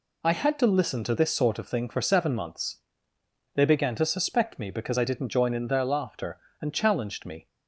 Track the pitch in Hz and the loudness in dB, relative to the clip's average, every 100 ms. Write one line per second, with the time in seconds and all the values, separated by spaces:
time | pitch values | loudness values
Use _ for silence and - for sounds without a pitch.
0 | _ _ 165 175 294 294 233 185 - 123 | _ _ -2 2 0 4 4 4 2 -2
1 | 107 117 156 - 120 107 101 120 120 127 | -2 0 0 2 2 2 -4 -4 -2 -4
2 | - 190 160 117 82 - - - _ _ | 2 2 2 -2 -4 -6 -10 -10 _ _
3 | _ _ _ _ _ - 139 147 139 113 | _ _ _ _ _ 0 4 4 2 0
4 | 160 185 - 240 - - 101 95 - 123 | -2 -2 0 0 -2 -4 -6 -6 -2 0
5 | 120 123 127 127 123 120 120 135 127 143 | 0 -2 0 2 2 0 -2 -2 0 -2
6 | 123 - 90 - _ _ 147 - 220 175 | -4 -6 -8 -8 _ _ -6 0 0 0
7 | 107 - - 82 _ _ | -2 -8 -10 -12 _ _